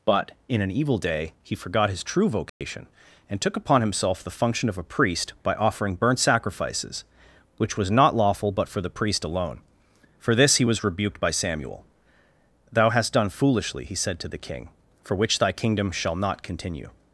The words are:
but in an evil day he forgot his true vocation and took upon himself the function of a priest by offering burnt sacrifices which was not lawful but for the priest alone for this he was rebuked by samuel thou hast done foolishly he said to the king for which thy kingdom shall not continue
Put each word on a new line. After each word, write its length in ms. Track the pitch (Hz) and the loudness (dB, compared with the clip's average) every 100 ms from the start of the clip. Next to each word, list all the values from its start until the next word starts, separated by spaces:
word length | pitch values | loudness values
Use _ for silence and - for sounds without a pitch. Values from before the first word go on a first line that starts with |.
but 260 | - 98 - - - | 4 2 0 -14 -2
in 120 | 117 | 0
an 100 | 98 | 2
evil 260 | 98 151 113 | 0 0 0
day 360 | - 78 78 _ | 0 -2 -4 _
he 120 | - | -10
forgot 340 | 110 - 110 104 | -8 -2 0 0
his 140 | 92 | -2
true 260 | - 170 208 | -4 0 2
vocation 580 | 107 71 _ - - - _ - - _ | 0 -6 _ -12 -12 -16 _ -20 -20 _
and 100 | 101 | -4
took 160 | - | -4
upon 260 | - - 135 | -4 2 4
himself 420 | 110 - 95 92 | 4 0 -2 -2
the 80 | 90 | -6
function 360 | - 120 113 120 | -2 0 0 -2
of 100 | 92 | -4
a 60 | |
priest 500 | 82 - 113 82 - - | -6 0 0 0 -6 -4
by 120 | 92 | -4
offering 400 | - 107 - 101 | 0 0 0 -4
burnt 240 | 90 117 127 | 0 0 2
sacrifices 840 | - 117 107 - 67 - - - - _ - - _ _ | 2 2 0 -6 -6 -6 -8 -12 -16 _ -20 -20 _ _
which 200 | 113 - | -2 0
was 140 | 92 | 0
not 240 | 113 147 | 4 4
lawful 360 | 113 101 101 104 | 4 2 2 -2
but 160 | 98 95 | -2 -4
for 140 | 107 | -4
the 80 | 90 | -6
priest 340 | - 107 95 | -4 -2 -2
alone 380 | 80 87 87 57 _ _ _ _ _ _ | -4 -4 -4 -8 _ _ _ _ _ _
for 160 | - | 2
this 220 | 113 139 - | 6 6 6
he 80 | |
was 200 | 117 110 | 2 2
rebuked 360 | 104 87 104 - | 0 0 -2 0
by 100 | 87 | -2
samuel 540 | - 95 78 62 50 - _ _ _ _ _ _ _ _ | 0 -2 -4 -6 -12 -18 _ _ _ _ _ _ _ _
thou 180 | 113 110 | 2 4
hast 220 | 117 107 | 4 2
done 160 | 127 98 | 2 0
foolishly 560 | - 139 113 - 65 | 2 2 2 -2 -8
he 100 | 64 | -8
said 240 | 90 - 87 | -4 -4 -6
to 80 | 78 | -8
the 100 | 73 | -10
king 320 | - 65 60 _ _ _ | -10 -12 -12 _ _ _
for 100 | - | -6
which 240 | 95 113 - | 0 0 2
thy 140 | 98 | 0
kingdom 400 | - 117 104 101 | 2 0 2 0
shall 240 | - 95 85 | -2 -4 -2
not 260 | 98 - | -2 -4
continue 480 | - 87 95 76 - _ _ | -8 -8 -6 -8 -12 _ _